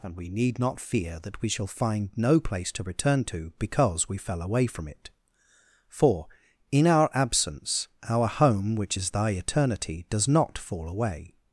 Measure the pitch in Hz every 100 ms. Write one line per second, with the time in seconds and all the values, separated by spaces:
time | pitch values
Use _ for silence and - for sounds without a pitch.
0 | 98 87 87 101 123 117 123 - - 117
1 | 82 82 101 - 110 - 98 - 117 107
2 | 101 - 113 160 - 95 90 - 92 87
3 | 143 139 117 87 80 _ 107 - 123 85
4 | - 98 - 87 90 117 123 - 76 -
5 | - _ _ _ _ _ _ _ _ -
6 | 147 87 - - _ _ _ 139 165 160
7 | 156 131 131 - - 73 - - - _
8 | - 117 113 - 147 101 101 113 101 95
9 | 92 101 107 95 - 151 139 101 - 80
10 | - 107 120 156 143 - - 90 80 95
11 | 113 76 85 _ _